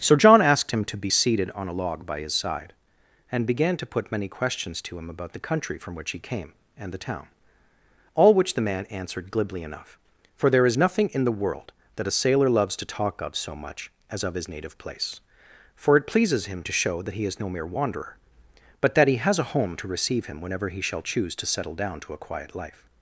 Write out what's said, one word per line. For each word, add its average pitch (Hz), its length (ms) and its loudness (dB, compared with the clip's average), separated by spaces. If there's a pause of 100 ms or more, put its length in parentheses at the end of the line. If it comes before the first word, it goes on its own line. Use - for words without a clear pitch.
So - 140 8
John 214 260 10
asked 147 300 2
him 110 140 0
to - 120 -8
be 98 140 -4
seated 101 440 2
on 95 140 -6
a 85 60 -6
log 85 320 -4
by 76 160 -6
his 76 120 -8
side, 78 380 -4 (580)
and 120 160 0
began 147 300 2
to 151 100 -8
put - 260 -4
many 101 180 -4
questions - 500 -4
to - 180 -10
him 82 120 -10
about 87 240 -10
the - 120 -10
country 156 320 -4
from - 160 -12
which 80 180 -8
he 98 60 -10
came, 85 360 -10 (240)
and 95 160 -10
the 92 100 -12
town. 90 240 -8 (880)
All 202 180 10
which 185 200 2
the 123 80 0
man 95 240 0
answered 92 440 -8
glibly 95 320 -2
enough, - 360 -12 (360)
for - 160 4
there 127 160 6
is 120 120 4
nothing 185 340 2
in 131 140 0
the 120 80 4
world 98 400 -4 (240)
that 107 100 -4
a 120 60 -2
sailor 135 360 4
loves 107 280 2
to - 100 -10
talk - 340 -4
of 73 160 -8
so - 200 -6
much 73 340 -12 (180)
as 104 140 -6
of 90 140 -4
his 87 120 -4
native 78 300 -12
place, - 420 -10 (540)
for - 220 4
it - 100 2
pleases 175 400 2
him 92 160 -8
to - 100 -8
show 87 300 -2
that 95 140 -8
he 107 100 -2
is 92 140 -6
no 101 100 -4
mere 85 160 -6
wanderer, 104 520 -6 (640)
but 135 140 2
that 147 140 8
he 135 80 2
has 170 240 0
a 151 100 -4
home 98 260 0
to - 120 -10
receive 107 380 -2
him 76 140 -10
whenever 92 280 -4
he 92 120 -6
shall 85 220 -4
choose 92 320 -2
to - 120 -8
settle 82 280 -4
down 87 260 -4
to - 140 -12
a 76 40 -10
quiet 78 360 -10
life. - 340 -12 (140)